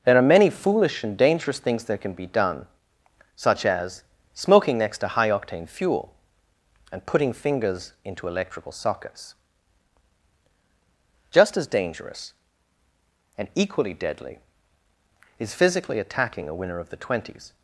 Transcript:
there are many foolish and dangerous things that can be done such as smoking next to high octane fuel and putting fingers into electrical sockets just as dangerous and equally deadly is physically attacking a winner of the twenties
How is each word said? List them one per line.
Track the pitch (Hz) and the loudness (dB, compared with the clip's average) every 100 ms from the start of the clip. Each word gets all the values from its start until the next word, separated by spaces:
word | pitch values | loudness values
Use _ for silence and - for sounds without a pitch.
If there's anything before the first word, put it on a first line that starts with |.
there | - 127 | 6 6
are | 131 | 8
many | 180 196 | 6 6
foolish | - 190 208 175 - | 2 0 2 0 0
and | 110 | -6
dangerous | 98 131 165 147 - | 2 2 2 -2 -4
things | 127 117 | -4 -4
that | - 101 | -4 -6
can | 101 | -6
be | 90 | -10
done | 92 113 95 71 - _ _ _ _ _ _ | -4 0 0 -2 -12 _ _ _ _ _ _
such | - 123 104 | 0 0 2
as | 107 90 90 - _ _ _ | 2 0 -4 -10 _ _ _
smoking | - - 202 180 117 | -8 6 6 6 0
next | 107 - | -2 -2
to | 98 | -4
high | - 110 | 0 2
octane | 101 - 85 85 | 0 -4 -12 -12
fuel | - 185 98 - _ _ _ _ _ _ _ _ | -6 -2 -2 -4 _ _ _ _ _ _ _ _
and | 95 | -14
putting | - 165 139 | -2 0 0
fingers | 113 147 139 107 92 - _ 101 | -2 -4 -2 -2 -4 -10 _ -14
into | 90 90 | -10 -6
electrical | 87 92 - - | -6 -6 -10 -14
sockets | - 113 98 - - - _ _ _ _ _ _ _ _ _ _ _ _ _ _ _ _ _ _ _ _ | -4 -4 -4 -10 -18 -20 _ _ _ _ _ _ _ _ _ _ _ _ _ _ _ _ _ _ _ _
just | 165 214 - | 6 6 2
as | 143 | -2
dangerous | 107 87 80 - - - _ _ _ _ _ _ _ _ _ _ - | -2 -2 -6 -14 -14 -18 _ _ _ _ _ _ _ _ _ _ -12
and | 101 - | -6 -2
equally | - - 110 | -2 0 -4
deadly | 80 82 73 65 - _ _ _ _ _ _ _ _ _ _ | -4 -6 -6 -12 -16 _ _ _ _ _ _ _ _ _ _
is | 107 | -10
physically | - 180 180 - 117 | 2 2 2 -4 -6
attacking | 95 - 127 - 76 | -4 -4 -4 -4 -10
a | 85 | -8
winner | 92 87 | -6 -8
of | 85 | -10
the | - | -14
twenties | - 120 - - - _ | -4 -6 -6 -20 -20 _